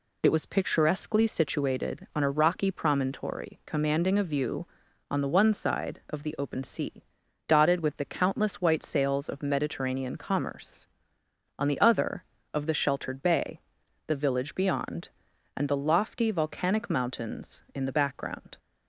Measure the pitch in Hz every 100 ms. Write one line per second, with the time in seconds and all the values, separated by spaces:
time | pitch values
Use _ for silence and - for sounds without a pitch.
0 | _ _ 151 156 - - - - 156 185
1 | - 214 226 - 156 - 139 127 127 123
2 | - 151 143 143 156 - 196 - 160 139
3 | 131 - - - - - - 151 151 156
4 | 175 202 180 147 123 127 - _ _ _
5 | _ 143 139 170 220 208 135 123 82 -
6 | - 147 151 - 143 127 - - 143 -
7 | _ _ _ _ - 151 156 175 156 -
8 | 143 - 190 - 208 - 175 160 - 147
9 | 139 139 - 143 143 139 147 - 131 131
10 | 127 143 - 190 131 - - - - _
11 | _ _ _ _ _ - 147 143 220 196
12 | - 180 _ _ _ 151 151 151 - 139
13 | - 135 180 160 - - _ _ _ _
14 | - 143 143 127 143 - 190 131 - 165
15 | - _ _ _ _ - 143 139 147 165
16 | 214 - 226 180 156 - 180 214 - 143
17 | 123 - 117 - - - _ 139 135 147
18 | 139 - 76 - - - _ _